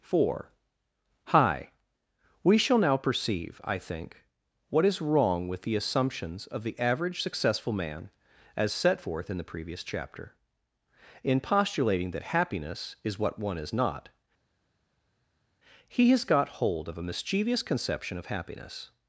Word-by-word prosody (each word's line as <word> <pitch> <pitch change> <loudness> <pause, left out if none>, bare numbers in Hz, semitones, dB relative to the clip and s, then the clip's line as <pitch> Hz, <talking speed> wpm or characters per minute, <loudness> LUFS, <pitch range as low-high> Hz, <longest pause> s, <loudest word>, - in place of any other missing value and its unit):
Four: - - 0 0.7
Hi - - +4 0.7
We 190 +5 +8
shall 240 +2 +5
now 140 -9 +5
perceive, 115 -9 -2
I - - -2
think, - - -11 0.4
what 155 +5 +4
is 195 -2 +3
wrong 135 - +2
with 90 +1 -6
the 110 - -2
assumptions 105 - -1
of 130 -5 -7
the 115 0 -6
average 145 +10 0
successful 120 - 0
man 85 -7 -5 0.5
as 105 -1 +1
set 180 +1 +3
forth 85 +4 -7
in 95 - -3
the 85 - -6
previous 85 +1 -9
chapter. - - -8 0.9
In 135 -1 +3
postulating 135 - +2
that 90 - -7
happiness 135 - -2
is 105 -2 -4
what 105 - -1
one 100 -4 -3
is 75 - -8
not, - - -1 1.8
he 245 0 +5
has 250 -2 +5
got 145 -9 +2
hold 80 -1 -1
of 85 - -9
a 85 - -7
mischievous 210 - 0
conception - - -3
of - - -10
happiness. - - -8
120 Hz, 140 wpm, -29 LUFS, -, 1.8 s, We